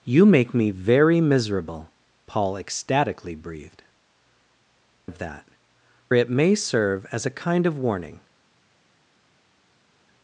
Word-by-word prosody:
"You 150 +11 +5
make 130 - +5
me 110 -3 +1
very 130 - +3
miserable," 100 - -2 0.3
Paul 100 -2 -4
ecstatically 90 -1 -4
breathed. 80 -1 -17 1.2
"Of - - -17
that, - - -13 0.7
it 120 0 +2
may 155 +10 +3
serve 105 - -2
as 115 0 -6
a 135 - -6
kind 175 0 -1
of 155 -6 -2
warning. 100 - -5
120 Hz, 105 wpm, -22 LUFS, 95-145 Hz, 1.2 s, You